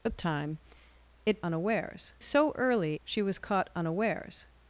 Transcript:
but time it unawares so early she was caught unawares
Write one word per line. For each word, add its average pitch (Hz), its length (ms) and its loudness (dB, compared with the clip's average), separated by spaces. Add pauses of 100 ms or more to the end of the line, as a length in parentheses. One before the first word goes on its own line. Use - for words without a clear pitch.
but - 160 -4
time 151 420 -2 (680)
it 214 180 2
unawares 185 800 -2
so 294 340 4
early 214 500 2
she - 180 -2
was 196 160 0
caught 190 360 0
unawares 175 720 -2 (220)